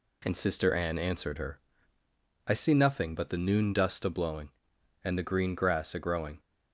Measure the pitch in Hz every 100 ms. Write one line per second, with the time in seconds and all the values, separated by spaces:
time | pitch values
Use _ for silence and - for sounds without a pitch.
0 | _ _ 104 - 101 - 95 87 85 80
1 | 87 87 - 73 69 - _ _ _ _
2 | _ _ _ _ - 117 - 143 139 139
3 | 82 82 85 87 90 104 104 101 95 -
4 | 95 85 85 78 76 _ _ _ _ _
5 | 95 90 85 95 92 90 92 82 78 87
6 | - 87 78 80 _ _ _